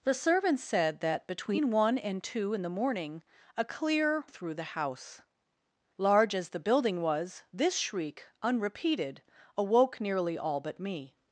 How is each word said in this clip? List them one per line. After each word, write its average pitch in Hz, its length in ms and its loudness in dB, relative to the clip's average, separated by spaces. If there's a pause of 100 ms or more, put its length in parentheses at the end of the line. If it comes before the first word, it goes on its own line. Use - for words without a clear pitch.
The 262 120 2
servants 339 480 2
said 160 380 0
that, 160 280 -2
between 226 440 0
one 220 260 4
and 190 260 -6
two 208 300 -4
in 208 80 -4
the 175 80 -4
morning, 180 520 -4 (360)
a 226 80 -2
clear, 311 600 0
through 160 300 -8
the 160 180 -10
house. 143 480 -6 (760)
Large 202 380 4
as 180 140 -4
the 165 180 -6
building 220 340 2
was, 165 440 -2 (100)
this 302 220 2
shriek - 480 -4 (180)
unrepeated 220 800 -2 (340)
awoke 233 440 4
nearly 185 360 0
all 143 240 -2
but 151 200 -8
me. 170 340 -8 (180)